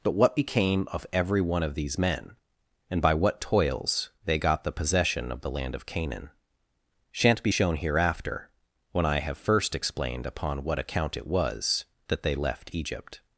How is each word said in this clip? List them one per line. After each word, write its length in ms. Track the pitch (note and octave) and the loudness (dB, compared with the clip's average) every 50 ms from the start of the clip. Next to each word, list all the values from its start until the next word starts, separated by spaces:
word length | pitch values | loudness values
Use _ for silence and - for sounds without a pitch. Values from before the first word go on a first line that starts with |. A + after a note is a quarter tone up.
| _ | _
But 80 | G2+ | 0
what 240 | D2+ G2 A#2 C3 - | 4 6 4 6 6
became 520 | D3+ C#3 - - A#2+ F#2+ F#2+ F#2+ F#2+ F#2+ - | 2 -2 0 2 2 4 4 2 2 0 -2
of 140 | - F2 - - - | -6 -8 -6 -2 0
every 280 | F#2 F2+ F#2 G2+ G2+ | 0 2 2 2 2
one 220 | F#2 E2+ E2+ F2 E2 | 2 2 2 0 0
of 120 | D2+ C#2+ | 0 -2
these 220 | D#2 D2 C#2+ - | -4 -4 -4 0
men, 380 | - F#2 F#2 D#2 - - - - _ _ _ _ _ _ _ _ _ _ _ | 0 0 0 0 -2 -6 -14 -20 _ _ _ _ _ _ _ _ _ _ _
and 120 | F2+ F2+ | -2 2
by 120 | D2+ D#2+ D#2 | 4 4 4
what 280 | D#2 F2 G#2 - - | 4 2 0 0 -2
toils 720 | - - A2 G#2 E2 C2+ C2 - - - - - - - _ _ - | -4 0 2 2 2 2 0 -2 -4 -4 -4 -4 -6 -10 _ _ -2
they 120 | - D#2+ D2+ | -2 -2 0
got 240 | - E2 D#2 - - | 2 0 0 0 -2
the 80 | - | -6
possession 600 | - - E2 - F#2 F2+ E2+ - - - B1 B1 | -4 -2 -2 2 2 2 2 2 0 -2 -4 -6
of 100 | B1 C2+ | -8 -6
the 100 | - C2+ | -6 -6
land 240 | C2 C#2 C2 C2 B1+ | -4 -4 -4 -4 -6
of 100 | - - | -8 -10
Canaan, 440 | - - F2 D#2+ D2 A#1 G1+ - - _ _ _ _ _ _ _ _ _ _ _ _ _ _ _ _ | -6 -6 -4 -4 -4 -6 -8 -10 -14 _ _ _ _ _ _ _ _ _ _ _ _ _ _ _ _
shan't 320 | - - - A#2+ A#2 - - | -4 4 4 4 4 4 2
be 80 | G#2+ | 0
shown 280 | F#2 - G2+ F2+ D#2+ | 2 2 2 2 2
hereafter, 760 | D2+ F2 D#2 D2 D#2+ F2 E2+ E2 - - - - - - _ _ _ _ _ _ _ _ _ | 0 0 0 2 4 2 2 0 -2 -6 -8 -8 -8 -10 _ _ _ _ _ _ _ _ _
when 120 | - F2+ E2+ | -2 0 0
I 140 | D2+ D2 C#2+ | 2 0 0
have 180 | C#2+ D2+ C#2 | -2 -4 -8
first 380 | - - - G#2+ G#2 - - - | -4 2 2 4 4 2 0 -4
explained 500 | D#2 - - - D#2 C#2+ B1 B1 B1 B1 | -4 -4 -4 -2 -2 -2 -2 -2 -4 -6
upon 380 | - - - - D2+ C#2+ C#2 | -8 -6 -4 -4 -2 -2 -2
what 160 | C#2 D#2 D2+ C2 | -2 -2 -2 -2
account 380 | - - - F2 D#2 D2+ - | -4 -2 0 0 0 0 -2
it 100 | - - | -6 -4
was 580 | - F2 F#2 D#2+ A#1 A1 G#1+ - - - - - _ _ _ _ | 0 0 2 2 0 -2 -4 -2 -2 -2 -2 -4 _ _ _ _
that 160 | - - - | -4 -4 0
they 120 | - D#2 C#2+ | 0 -2 0
left 400 | C2+ C#2+ C#2 B1+ - - - - | 0 0 -2 -2 -4 -10 -8 -6
Egypt. 460 | E2+ C#2+ - A#1+ - - - - - _ _ _ | -6 -6 -6 -8 -10 -10 -16 -20 -20 _ _ _